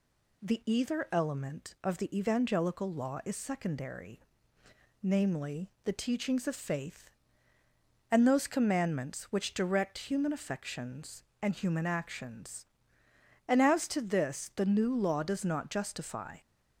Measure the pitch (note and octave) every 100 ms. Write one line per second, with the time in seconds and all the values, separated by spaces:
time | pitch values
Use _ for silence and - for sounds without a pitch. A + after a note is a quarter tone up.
0 | _ _ _ _ G3 A3+ - A3+ B3+ D#4
1 | - E3+ D#3 C#3 C3+ D3 - - G3 F3
2 | G3 G3 G3+ A3+ B3 F3+ F3 F3 G3 D#3+
3 | C3 C#3+ - G3 - C4+ F#3 C#3+ C3+ B2
4 | F2+ A2+ _ _ _ _ - _ _ _
5 | F#3+ G3 G3 D#3+ C#3+ D3 F#3+ _ - F#3+
6 | - A#3+ - B3+ C#4+ C4 - D3 C#3+ -
7 | - _ _ _ _ _ _ _ _ _
8 | _ A#3 B3 C#4 - C#4 A3+ F#3 F3 C3+
9 | C3 - - G3+ - - F3+ F#3+ G3 -
10 | - C#4 D4 D4+ - B2+ - - B2 C3
11 | - - _ _ G3+ - F#3 D#3+ E3+ E3+
12 | E3 - B2 A2+ B2+ - - _ _ _
13 | _ _ _ _ - B3+ C4+ D#4+ - D4+
14 | G#3 G3+ C#3 C#3 - - G3 G3+ A3+ B3+
15 | F#3 D3 D#3+ G3 F#3 D3+ - G#3 G#3 -
16 | - A2+ - - _ _ _ _